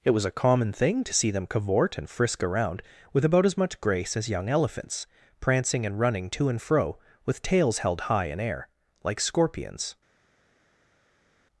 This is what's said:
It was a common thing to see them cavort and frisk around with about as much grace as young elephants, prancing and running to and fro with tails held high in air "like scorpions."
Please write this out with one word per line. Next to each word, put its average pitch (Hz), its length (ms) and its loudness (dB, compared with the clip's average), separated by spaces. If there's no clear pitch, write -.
It 135 80 4
was 107 140 2
a 92 60 -2
common 127 420 2
thing 214 300 0
to - 100 -6
see - 160 2
them 98 160 -2
cavort 104 520 0
and 73 120 -8
frisk - 340 -2
around 92 380 -2
with 139 100 4
about 175 220 4
as 190 100 2
much 185 260 -2
grace 92 360 0
as 110 120 -4
young 95 200 -2
elephants, - 560 -2
prancing 131 460 0
and 101 140 -4
running 107 320 0
to 143 180 0
and 117 100 -2
fro 110 380 0
with - 160 -4
tails 170 360 2
held 87 220 -2
high 101 240 0
in 76 140 -6
air 98 280 -6
"like 104 160 -2
scorpions." - 760 -2